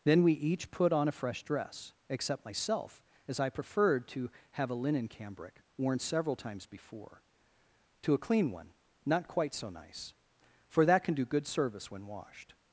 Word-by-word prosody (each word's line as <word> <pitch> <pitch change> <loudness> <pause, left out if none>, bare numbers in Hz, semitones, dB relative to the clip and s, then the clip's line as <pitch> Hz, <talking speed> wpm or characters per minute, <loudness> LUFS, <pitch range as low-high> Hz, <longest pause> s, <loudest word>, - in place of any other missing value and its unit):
Then 155 +4 +8
we 170 -2 +8
each 155 +4 -2
put 175 -2 +4
on 150 -1 +4
a 150 - 0
fresh 125 -4 -5
dress, - - -5 0.2
except - - -3
myself, - - -3 0.2
as 135 +1 -4
I 135 - +2
preferred 145 - +2
to 125 -3 -6 0.2
have 135 -3 -2
a - - -2
linen 130 -2 0
cambric 105 -5 -14 0.2
worn 130 -1 +1
several 160 -2 0
times 100 -5 -10
before, - - -17 0.8
to 150 - +4
a - - +3
clean 215 - +2
one - - -13 0.3
not 165 +3 +2
quite 160 -6 -1
so 115 - -6
nice, 85 -3 -12 0.6
for 160 - +6
that 180 +2 +7
can 170 - 0
do 135 -3 0
good 145 +4 0
service 125 - -2
when 100 0 -12
washed. 105 -4 -14
140 Hz, 180 wpm, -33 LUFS, 120-160 Hz, 0.8 s, Then